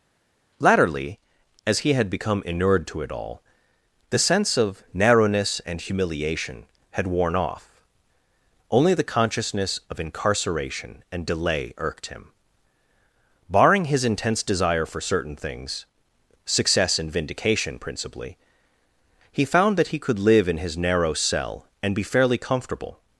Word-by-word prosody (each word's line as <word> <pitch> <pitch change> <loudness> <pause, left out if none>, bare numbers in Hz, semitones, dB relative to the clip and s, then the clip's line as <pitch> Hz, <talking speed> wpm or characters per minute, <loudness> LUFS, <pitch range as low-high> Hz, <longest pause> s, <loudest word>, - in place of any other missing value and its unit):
Latterly, 70 0 +4 0.5
as - - +2
he 145 -1 +2
had 115 -7 +1
become 105 -1 -3
inured 90 0 +1
to - - -8
it - - -8
all, - - -10 0.7
the - - +1
sense 205 +4 +4
of 100 -3 0
narrowness 105 0 +4
and 85 -1 -7
humiliation 80 -5 -4 0.3
had 95 - -3
worn 90 -2 0
off. 90 - -5 0.9
Only 185 +5 +5
the 155 - 0
consciousness 110 -6 -1
of - - -11
incarceration 75 -4 -3
and 90 -2 -7
delay 85 0 -2
irked - - -6
him. - - -17 1.2
Barring 170 - +6
his 140 -4 0
intense 110 0 0
desire 85 -5 0
for - - -9
certain 75 -1 -3
things, 65 -1 -8 0.6
success - - +4
and 80 -1 -7
vindication, 95 +7 -2
principally, - - -10 0.9
he 140 - +1
found 180 +8 +4
that 160 - +2
he 155 - -4
could 130 -7 -2
live 110 -2 +5
in 85 - 0
his 85 0 -6
narrow 85 -2 +1
cell - - -2 0.2
and 100 0 -1
be 105 - -1
fairly 125 +3 +3
comfortable. 130 +1 -5
95 Hz, 135 wpm, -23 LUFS, 85-120 Hz, 1.2 s, Barring